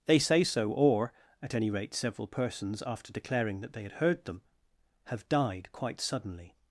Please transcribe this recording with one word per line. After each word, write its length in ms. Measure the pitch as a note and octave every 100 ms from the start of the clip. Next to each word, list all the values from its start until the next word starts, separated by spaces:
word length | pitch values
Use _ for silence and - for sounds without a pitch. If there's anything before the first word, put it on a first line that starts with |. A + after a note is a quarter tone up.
| -
"They 100 | D#3
say 260 | - D#3+
so 280 | F3 - G#2+
or, 420 | C3+ C#3+ G#2+ A#2+ _ _ _
at 100 | C#3
any 160 | A#2+ A2
rate, 240 | G2+ G2+
several 340 | - A#2+ - G#2+
persons 540 | - B2 - - A2
after 320 | B2+ A2+ -
declaring 480 | - - B2+ A2 G2
that 120 | A2+
they 100 | A2
had 100 | G2+
heard 320 | - E3 F3
them 160 | - F2+ _ _ _ _ _ _
have 240 | - A2+ -
died 420 | D3 B2+ F#2 -
quite 300 | - A#2+ -
suddenly." 540 | - C3 G2+ F2 F2 _ _